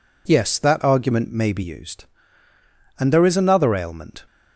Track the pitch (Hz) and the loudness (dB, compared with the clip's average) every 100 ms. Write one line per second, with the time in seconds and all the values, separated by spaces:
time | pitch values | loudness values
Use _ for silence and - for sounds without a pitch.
0 | _ _ - 147 104 - 143 156 139 135 | _ _ 0 2 2 -2 0 2 2 2
1 | 127 117 - 113 110 98 87 65 - - | 2 -2 -2 -2 -2 -2 -8 -10 -16 -18
2 | - _ _ _ _ _ _ _ _ _ | -20 _ _ _ _ _ _ _ _ _
3 | 135 160 180 180 185 190 139 98 85 82 | 0 4 4 2 2 2 2 0 -4 -10
4 | 80 - _ _ _ | -16 -20 _ _ _